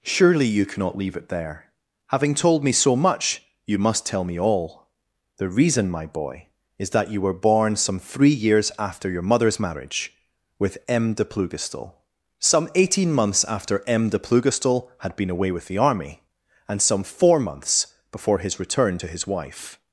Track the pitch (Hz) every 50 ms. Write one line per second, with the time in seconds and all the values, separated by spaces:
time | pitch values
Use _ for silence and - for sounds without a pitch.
0 | _ - - - 190 175 180 151 135 113 107 104 98 - - 101 98 90 - 98
1 | 98 95 - 90 - - 95 85 82 80 76 - - _ _ _ _ _ _ _
2 | _ _ - 131 147 147 143 - - 170 165 151 139 135 117 - - 139 123 127
3 | 165 185 - - - - - - _ _ _ _ _ - 104 98 101 110 110 -
4 | - - - 95 90 90 87 87 92 110 107 92 82 80 - - _ _ _ _
5 | _ _ _ _ _ _ _ - 95 92 90 113 156 170 143 123 101 92 85 80
6 | 80 76 - 78 76 65 64 80 - _ _ _ _ _ _ - 101 - - 113
7 | 101 90 107 101 95 95 90 87 - 110 107 110 110 107 107 101 - - 98 90
8 | - - - 131 139 143 151 123 110 107 107 107 104 - - - 107 95 85 -
9 | - 95 90 87 87 98 120 117 117 110 104 - 104 87 80 71 65 73 - -
10 | - - _ _ _ _ _ _ _ _ _ _ 101 95 - - _ - 123 117
11 | 113 113 107 - 104 - - 107 95 85 - 76 - - - 65 58 - _ _
12 | _ _ _ _ _ _ _ _ - - - 156 170 - - 180 190 180 - 196
13 | 190 170 156 131 107 101 98 - - - 113 98 - - 101 98 - 123 117 113
14 | 113 107 107 101 - - 120 123 120 139 - - - 131 127 123 - - _ _
15 | - 95 - - 101 92 90 87 95 92 90 85 - - 92 98 123 143 123 95
16 | 76 71 73 _ _ _ _ _ _ _ _ _ _ - 104 98 - - 113 98
17 | 98 - - - 180 175 170 151 120 87 71 73 - - - - - - _ _
18 | _ _ - - - - 104 95 - 95 - - 92 - - - 127 101 90 85
19 | - 80 85 87 - 98 98 87 73 69 - - - - - _ _ _